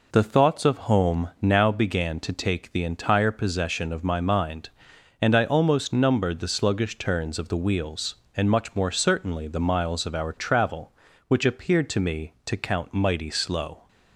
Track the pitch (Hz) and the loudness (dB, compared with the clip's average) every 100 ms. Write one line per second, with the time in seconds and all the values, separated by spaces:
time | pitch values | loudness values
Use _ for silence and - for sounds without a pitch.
0 | _ 110 104 135 143 - 147 127 - 104 | _ 2 4 4 4 4 0 0 2 4
1 | 87 85 87 _ 98 98 107 104 104 92 | 4 0 -4 _ 2 4 4 2 0 0
2 | 85 80 - 90 101 87 - 90 85 82 | -2 -4 -8 -4 -4 -4 -4 -4 -4 -4
3 | - 104 107 107 101 87 85 - 82 82 | 2 2 2 -2 -4 -2 -4 -4 -4 -4
4 | 90 87 90 101 80 80 - _ - - | -2 -2 0 0 -2 -8 -16 _ -20 -20
5 | _ _ 113 113 117 151 160 143 - 123 | _ _ 4 4 4 2 4 2 0 0
6 | 135 127 90 85 90 - 104 101 110 - | 2 2 0 -4 -4 0 0 0 -4 -4
7 | - 87 80 82 82 87 95 95 78 80 | -2 -2 -2 -6 -4 -2 0 -2 -4 -8
8 | - - _ - 101 110 - 98 92 - | -10 -10 _ 0 2 2 0 -2 -2 0
9 | - 185 98 80 78 82 87 90 85 85 | 0 0 -2 -6 -6 -2 0 0 0 -4
10 | - 80 80 - - 127 101 80 - _ | -4 -4 -6 -8 0 2 2 -2 -14 _
11 | _ _ _ 127 127 - - 170 139 107 | _ _ _ 2 2 -2 0 0 2 0
12 | 90 78 78 _ - 123 - 92 76 101 | 0 -2 -8 _ -8 -6 -2 -4 -2 0
13 | 98 87 78 - - 85 78 - _ _ | 0 0 -4 -6 -4 -4 -4 -12 _ _
14 | _ | _